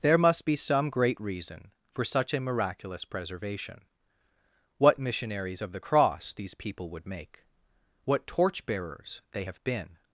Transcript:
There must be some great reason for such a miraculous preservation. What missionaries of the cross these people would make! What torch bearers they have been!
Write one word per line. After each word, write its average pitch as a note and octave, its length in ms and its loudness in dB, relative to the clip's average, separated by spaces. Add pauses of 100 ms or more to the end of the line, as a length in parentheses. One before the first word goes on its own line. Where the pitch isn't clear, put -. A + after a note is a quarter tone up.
There D#3 160 6
must E3+ 280 4
be D#3 100 2
some D3 340 0
great B2 300 2
reason F#2 520 -8 (220)
for B2 100 -2
such - 300 0
a C#3 60 -2
miraculous G2+ 640 -4
preservation. F#2 760 -8 (960)
What C#3+ 200 10
missionaries G#2 640 -4
of F#2+ 120 -6
the F#2+ 80 -8
cross C#3 520 2
these G2 220 -8
people F#2+ 360 -8
would E2 160 -10
make! - 380 -12 (600)
What C#3 240 0
torch - 380 0
bearers F#2 560 -8 (100)
they G2 140 -4
have F#2 200 -10
been! F2+ 340 -6 (160)